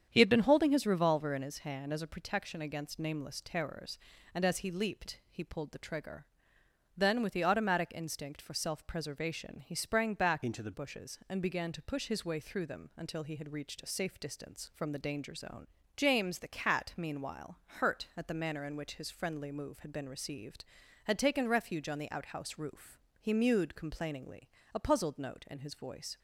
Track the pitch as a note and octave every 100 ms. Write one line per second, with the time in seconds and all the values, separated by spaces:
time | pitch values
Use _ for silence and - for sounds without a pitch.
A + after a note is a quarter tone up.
0 | _ A#3 G#3+ A#3+ G#3+ D4+ D#4 C#4 G#3 F3+
1 | E3 D#3 D3 C#3 C3+ - D#3 C3+ C#3+ D3+
2 | D#3+ F3+ - G3+ - E3+ D3+ D3 D3 -
3 | D#3 D#3 C#3 - - F3 D3+ - - -
4 | - - - F3 F3+ F3+ G3 F3 G#3+ -
5 | - - _ - E3 - D#3 D3 - D#3
6 | - - - _ _ _ _ _ _ -
7 | G3 A#3+ G#3+ F3+ E3+ G#3+ G#3 F3 E3 -
8 | D#3+ - C#3+ D3 - D3+ E3+ D3+ - E3
9 | D3+ C#3 D#3+ D#3+ - - - E3 - A3
10 | A3+ G3+ F3+ D#3+ B2 A2+ G#2+ F#2+ C#3 -
11 | G2 - - F#3+ F3+ F3 E3+ D#3 - C#4
12 | - G#3+ E3+ D#3 - G3+ D#3+ E2+ - -
13 | E3 E3 D3+ D3+ D3+ D3 C#3 - - -
14 | F#3 - C#3+ - - - - - D#3 D3
15 | D3 D3 C3+ D#3+ - - D2+ _ _ -
16 | C#4+ B3 F#3 F3 - - A3 D#3 - -
17 | E3 C#3+ C3+ C#2 - - _ - A3+ -
18 | - - D#3 D#3+ D#3+ D3+ C#3+ D3 D3 -
19 | D#3 - F3 D3+ C#3+ C#3+ C#3+ D3+ D3+ D3
20 | C#3 C#3 - C3+ G#2+ - - - - -
21 | - G#3 C#4 C#4+ A#3+ A#3 - E3+ D3 D3
22 | D3 D3+ - D#3+ D#3+ - D3+ - - -
23 | _ _ G#3+ A3 B3 A3+ E3 - D#3+ -
24 | D#3+ C#3+ C3+ - - _ _ - - D4
25 | D#3+ D#3 C3 - - C#3 B2+ - C3 F2+
26 | - -